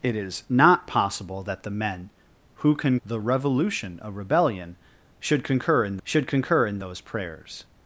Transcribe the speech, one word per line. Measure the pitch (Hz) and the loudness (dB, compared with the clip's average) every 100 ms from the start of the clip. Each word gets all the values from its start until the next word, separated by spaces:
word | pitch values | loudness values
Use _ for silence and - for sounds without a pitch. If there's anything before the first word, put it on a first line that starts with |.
It | 127 | -2
is | 110 95 - - | -2 -4 -8 0
not | 127 160 175 - | 6 8 6 2
possible | 120 101 - 87 95 | 2 2 -2 -8 -8
that | 98 95 | -8 -8
the | 104 | -6
men, | 104 107 90 95 _ _ _ _ | -4 -4 -6 -12 _ _ _ _
who | - 151 | -2 0
can | 151 143 127 | 2 2 0
the | 101 113 | 0 -4
revolution | 107 131 139 131 202 - 95 87 | 0 0 2 0 0 -4 -8 -12
a | 107 | -12
rebellion, | 98 98 160 156 95 87 87 _ _ _ _ | -10 0 2 2 0 -10 -16 _ _ _ _
should | - 147 | -2 -2
concur | - 131 - 147 | 2 0 2 2
in | 104 95 | 2 -4
should | - 156 131 | -2 -2 0
concur | 165 - 160 110 | -2 2 2 2
in | 101 | -2
those | 95 90 | -8 -12
prayers. | - 113 90 80 - - - _ | -8 -8 -8 -10 -18 -20 -20 _